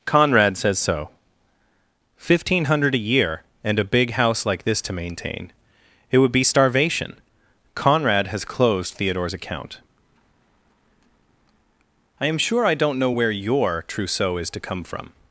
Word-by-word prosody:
Conrad 115 -11 +5
says 100 -1 0
so. 75 -1 -2 1.1
Fifteen 170 0 +1
hundred 145 -2 +2
a - - +1
year, 105 -9 0 0.2
and 105 0 0
a - - +2
big 125 +4 +1
house 115 -2 +1
like 95 -5 -2
this 110 -3 0
to 100 - -6
maintain. 85 -1 -9 0.6
It 130 - +3
would 130 -1 +5
be 130 +1 +3
starvation. 135 +4 +3 0.6
Conrad 130 -10 +2
has 100 0 -5
closed 95 -8 0
Theodore's 90 -3 -3
account. - - -10 2.4
I 140 - -1
am 155 0 -2
sure 230 +10 +1
I 160 - +3
don't 150 -3 -1
know 130 -1 +1
where 120 -2 0
your 100 -5 -2
trousseau 90 -2 -2
is 85 - -4
to - - -10
come 90 -3 -8
from." - - -12
115 Hz, 145 wpm, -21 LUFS, 95-140 Hz, 2.4 s, Conrad